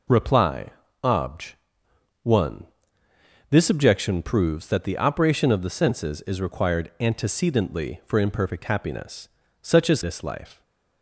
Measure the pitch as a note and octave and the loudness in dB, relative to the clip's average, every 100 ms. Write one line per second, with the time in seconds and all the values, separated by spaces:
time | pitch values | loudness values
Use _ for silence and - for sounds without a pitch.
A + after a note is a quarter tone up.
0 | - A#2 - B2+ F2+ B1+ G1+ - _ _ | 4 2 4 2 2 -2 -12 -18 _ _
1 | B2+ G2+ C2 D#2+ - - _ _ _ _ | 0 0 -2 -10 -16 -18 _ _ _ _
2 | _ _ A#2+ A2 D2 G1+ - _ _ _ | _ _ 2 2 2 -6 -20 _ _ _
3 | _ _ _ _ _ D3 F3 D#3+ C3+ G2 | _ _ _ _ _ 4 4 4 4 4
4 | - F2+ - A2+ E2+ D#2 - G2 G2 F#2 | 0 -4 0 0 2 -2 -4 -4 -2 -2
5 | C3 D3 D#3+ D3 C#3+ G2+ F2+ - D#3 A#2 | -2 2 0 2 2 2 0 0 -2 0
6 | D2+ D2+ - F#2 F#2+ - F#2 E2+ D#2+ _ | -6 -6 -6 -6 -6 -2 0 0 -4 _
7 | A#2 A2 A2 - F3+ B2+ F#2 E2+ C#2 - | -2 -2 -4 -2 0 0 -2 -4 -6 -8
8 | _ A2 G#2 G#2 F#2+ F2 - G#2 E2 A#1 | _ 0 0 -2 -4 -6 -6 -4 -4 -10
9 | - - - _ _ _ - E3 - D#3 | -12 -18 -20 _ _ _ 2 2 4 0
10 | E2+ - D2+ - - - _ _ _ _ | -2 -8 -10 -10 -14 -20 _ _ _ _